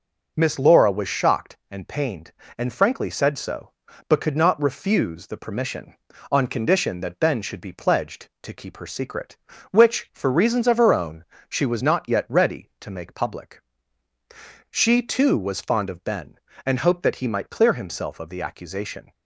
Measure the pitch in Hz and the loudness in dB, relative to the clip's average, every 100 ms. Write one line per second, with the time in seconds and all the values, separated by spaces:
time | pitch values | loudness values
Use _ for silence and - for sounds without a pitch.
0 | _ _ _ - 160 - 143 165 110 98 | _ _ _ 0 0 4 6 8 6 2
1 | 98 - 170 104 - - _ 98 90 - | -6 0 0 0 -4 -20 _ -12 -8 -6
2 | 135 85 80 _ - - 123 - 208 269 | -4 -6 -14 _ -20 -6 -6 2 2 2
3 | 95 - 147 147 - 57 - _ _ - | -4 0 0 0 -8 -10 -12 _ _ -20
4 | _ 151 160 143 170 180 143 - 190 208 | _ 0 0 2 2 2 -2 -2 -2 0
5 | 101 82 - - - 104 127 - - _ | 0 -6 -12 -12 -8 -6 -6 -8 -14 _
6 | _ - - 139 127 127 113 185 - 90 | _ -20 -2 0 0 -2 0 2 0 -4
7 | 90 - 160 127 - 95 92 - - 139 | -8 -2 -2 0 -6 -10 -12 -4 0 0
8 | 78 - - _ - 98 95 - 85 - | -2 -14 -20 _ -16 -12 -14 -14 -12 -8
9 | 131 - - - _ - - 196 226 - | -6 -8 -10 -20 _ -20 0 6 6 4
10 | - - 135 135 226 240 240 226 226 113 | -12 -2 0 2 2 2 2 4 4 4
11 | 82 82 - - _ - 131 117 135 165 | 0 -8 -18 -20 _ -4 -2 0 0 0
12 | - 110 - 139 151 82 _ _ - 92 | 0 -2 2 0 0 -4 _ _ -12 -10
13 | 87 - 117 90 - - _ _ _ _ | -12 -6 -6 -6 -16 -20 _ _ _ _
14 | _ _ _ - - - _ - 226 240 | _ _ _ -20 -20 -20 _ -2 2 2
15 | 240 - 277 135 95 95 - 110 95 87 | 0 0 2 2 -2 -6 -2 -2 -2 -6
16 | - 98 73 _ _ - - 131 165 180 | -6 -6 -10 _ _ -8 -4 0 0 2
17 | 131 - 123 101 - - 233 131 92 - | -2 -2 -4 -4 -6 0 2 2 -8 -8
18 | 80 - 82 90 76 - 85 95 104 - | -8 -8 -10 -8 -8 -10 -10 -8 -8 -10
19 | 53 _ | -16 _